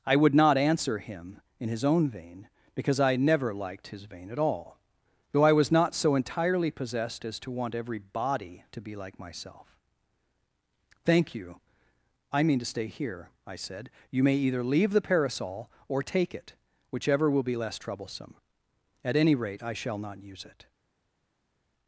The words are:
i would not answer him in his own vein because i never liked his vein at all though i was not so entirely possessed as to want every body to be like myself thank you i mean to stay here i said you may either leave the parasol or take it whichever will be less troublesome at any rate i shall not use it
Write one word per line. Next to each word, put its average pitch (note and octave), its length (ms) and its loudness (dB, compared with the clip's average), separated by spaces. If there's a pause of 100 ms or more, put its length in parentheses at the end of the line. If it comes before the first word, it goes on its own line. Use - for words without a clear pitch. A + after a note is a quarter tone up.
i C3+ 100 4
would D3 180 6
not D3+ 240 8
answer C#3+ 400 2
him F#2 440 -12 (180)
in A2+ 100 -4
his A2+ 140 -2
own D3+ 260 4
vein F2+ 400 -14 (240)
because C3+ 260 0
i C3 180 4
never C3+ 360 2
liked G2 360 -8
his G2+ 160 -12
vein F#2 260 -14
at B2 80 -8
all A#2+ 400 -4 (540)
though C#3+ 100 4
i D#3 80 8
was D3+ 220 4
not E3 200 4
so D3 220 2
entirely E3+ 560 0
possessed A#2 540 -6
as A2+ 160 -8
to C3 100 -10
want B2 240 -4
every A#2 240 -6
body G#2 720 -6
to - 80 -12
be G#2+ 160 -12
like G2 240 -12
myself - 560 -16 (1300)
thank E3+ 320 4
you F2 240 -12 (720)
i C#3+ 120 2
mean D3 160 4
to A#2+ 120 -6
stay A2+ 160 -6
here G2+ 440 -8 (140)
i F#2+ 120 -12
said G2 320 -12 (200)
you B2+ 140 2
may C#3 140 4
either B2+ 260 0
leave D#3 280 2
the G3+ 100 2
parasol A#2+ 680 -2 (200)
or C3+ 120 0
take F3+ 320 -2
it - 200 -14 (380)
whichever C#3+ 380 2
will C#3 140 2
be A#2+ 140 -2
less A2 200 -6
troublesome - 580 -12 (680)
at B2+ 140 0
any D#3 180 6
rate G#2 260 -4
i A#2 120 -6
shall A2 260 -6
not G2+ 240 -10
use G2 220 -16
it - 220 -20 (1200)